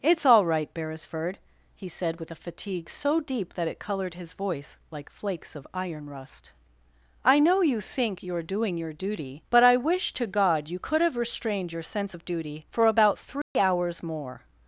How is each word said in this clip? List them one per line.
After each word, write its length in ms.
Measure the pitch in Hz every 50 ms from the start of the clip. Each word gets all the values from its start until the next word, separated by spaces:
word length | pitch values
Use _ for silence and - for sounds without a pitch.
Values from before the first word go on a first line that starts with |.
| -
"It's 220 | 302 339 - -
all 220 | 277 240 220 185
right, 260 | 165 160 156 156 - _
Beresford," 640 | 170 160 156 156 160 - - - 160 160 175 196 - _ _ _ _ _ _ _
he 120 | _ 196
said 320 | 175 - - 185 165 165 165
with 120 | 165 -
a 140 | 165 - -
fatigue 440 | 175 - - - 202 190 175 165 -
so 320 | - - - 285 311 330
deep 320 | 311 - 262 240 180 - -
that 140 | - 170
it 100 | 160 -
colored 380 | _ - - 202 196 190 180 170
his 180 | 175 180 160 -
voice 440 | - 196 202 165 139 143 - - _ _ _
like 220 | 165 147 147 -
flakes 440 | _ - - 202 185 165 - - -
of 120 | 147 135 - -
iron 340 | 185 185 180 160 151 147 147
rust. 440 | 143 135 135 - - - - - _ _ _ _ _ _ _ _ _ _ _ _ _ _ _
"I 140 | 254 277
know 240 | 294 294 330 370 392
you 200 | 370 302 247 220
think 420 | - - - - 247 220 190 165 -
you're 180 | 180 175 170
doing 380 | 165 165 190 214 226 202 175 165
your 140 | 165 160 151
duty 500 | - 185 196 214 175 143 131 135 156 _ _
but 120 | - 240 240
I 140 | 247 247
wish 360 | 254 240 311 359 370 - - -
to 120 | - 247
God 460 | 202 180 208 196 185 165 151 147 156
you 80 | 170 185
could 220 | - - 302 320
have 160 | 339 339 254
restrained 540 | 240 233 226 - - - 226 208 196 180 170
your 120 | 165 165 160
sense 320 | - - 214 202 190
of 120 | - 170 -
duty 400 | - 175 165 160 151 147 156 - _
for 180 | - 240 226
about 320 | 226 214 220 214 208 185 -
three 400 | - - - 277 294 _ _ 233
hours 420 | 196 190 185 175 180 175 170 -
more!" 420 | - 165 160 156 143 127 127 135 - _ _ _ _